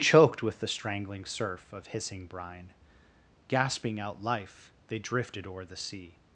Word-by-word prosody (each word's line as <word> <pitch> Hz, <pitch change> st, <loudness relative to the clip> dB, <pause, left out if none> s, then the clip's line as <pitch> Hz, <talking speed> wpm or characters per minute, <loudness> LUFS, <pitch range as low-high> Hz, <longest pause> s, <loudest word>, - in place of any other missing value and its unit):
Choked 155 Hz, -5 st, +11 dB
with 110 Hz, -2 st, -1 dB
the 110 Hz, -, -1 dB
strangling 100 Hz, -3 st, -3 dB
surf -, -, -4 dB
of -, -, -12 dB
hissing 95 Hz, -2 st, -5 dB
brine, 90 Hz, 0 st, -12 dB, 0.7 s
Gasping 130 Hz, -4 st, +2 dB
out 100 Hz, -1 st, -6 dB
life, 110 Hz, -5 st, -3 dB
they 110 Hz, -, -3 dB
drifted 110 Hz, -2 st, -2 dB
o'er 95 Hz, -1 st, -9 dB
the 90 Hz, 0 st, -15 dB
sea. 90 Hz, -4 st, -8 dB
100 Hz, 150 wpm, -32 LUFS, 95-115 Hz, 0.7 s, Choked